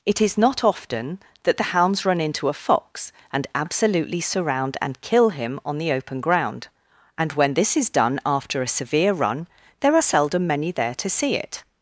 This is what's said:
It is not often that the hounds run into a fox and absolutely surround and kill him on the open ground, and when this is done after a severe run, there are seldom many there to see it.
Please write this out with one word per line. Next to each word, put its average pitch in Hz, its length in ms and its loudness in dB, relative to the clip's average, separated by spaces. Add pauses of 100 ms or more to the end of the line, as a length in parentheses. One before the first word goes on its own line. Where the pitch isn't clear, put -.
It 208 140 0
is 214 180 2
not 240 260 2
often 160 560 -2 (240)
that - 140 2
the - 180 -2
hounds 185 300 2
run 180 140 2
into 156 300 -2
a 147 40 -2
fox - 580 -2 (200)
and 139 220 -2
absolutely 175 680 -2
surround 135 600 -2
and 135 200 -4
kill 233 280 4
him 139 340 -6
on 147 140 -6
the 160 140 -2
open 131 300 -4
ground, 151 460 0 (500)
and 160 160 -2
when 139 200 4
this 185 240 2
is 254 120 0
done 127 360 2
after 139 360 -2
a 127 60 -4
severe 156 460 0
run, 143 340 -2 (340)
there 294 140 4
are 330 60 6
seldom 180 480 2
many 156 240 0
there 120 240 -2
to - 160 -6
see 277 240 -2
it. - 300 -8 (180)